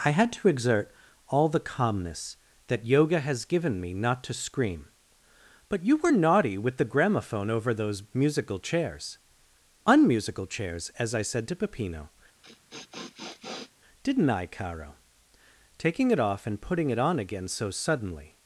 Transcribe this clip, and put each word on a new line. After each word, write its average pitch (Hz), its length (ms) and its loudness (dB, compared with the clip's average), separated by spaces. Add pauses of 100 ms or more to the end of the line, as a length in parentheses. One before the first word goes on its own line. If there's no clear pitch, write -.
I 147 80 4
had 220 220 4
to - 140 0
exert 120 440 2 (360)
all 147 200 4
the 156 120 0
calmness 101 760 -4 (300)
that 117 200 -2
Yoga 156 320 4
has 131 260 -4
given 165 340 -2
me 87 140 -6
not 120 300 -2
to - 100 -8
scream. 92 540 -4 (840)
But 185 160 -4
you 285 120 4
were 339 140 2
naughty 165 460 4
with 120 220 -2
the 139 80 2
gramophone 120 640 0
over 113 240 0
those 104 300 -4 (100)
musical 135 460 0
chairs 117 580 -4 (680)
unmusical 135 600 4
chairs, 85 540 -8
as 117 140 -2
I 110 80 0
said 113 260 -4
to 175 80 -6
Peppino, 85 540 -6 (1900)
didn't 254 260 2
I, 90 160 0
caro? 82 480 -10 (840)
taking 240 340 0
it 180 80 4
off 101 260 0
and 104 160 -4
putting 165 300 0
it 113 80 0
on 156 180 2
again 95 300 -6
so 104 240 -6
suddenly. 92 640 -4 (100)